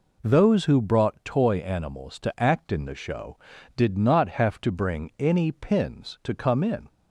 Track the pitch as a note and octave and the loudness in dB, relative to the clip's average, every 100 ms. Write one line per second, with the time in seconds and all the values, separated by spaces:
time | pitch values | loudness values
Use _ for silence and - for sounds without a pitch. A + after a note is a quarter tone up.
0 | _ _ A2 C#3 G#3+ G#3+ D#3+ C#3 G#2+ A2+ | _ _ 2 4 6 4 4 2 4 2
1 | G#2+ _ - C#3+ A#2+ F#2+ F2+ F2+ D2+ C2+ | 2 _ -4 0 2 0 -2 -4 -4 -10
2 | C2+ - A2 - B2 D#3+ - E2 C#2 C#2 | -14 -8 -8 0 0 0 -2 -6 -6 -10
3 | - - - - - - - - A#2 F#2+ | -10 -10 -10 -16 -20 -20 -14 0 0 2
4 | A2 E3 A2 - A2+ - B2 F2+ F#2+ D#2+ | 4 4 2 0 0 0 -6 -2 -4 -4
5 | D#2+ - C#3+ F3 D#3+ - - G3+ E2 A#1 | -8 -4 0 2 0 -4 -2 -2 -2 -6
6 | - - - A2+ C3+ B2 G#3 - - _ | -18 -10 -8 -2 0 0 -2 -4 -10 _
7 | _ | _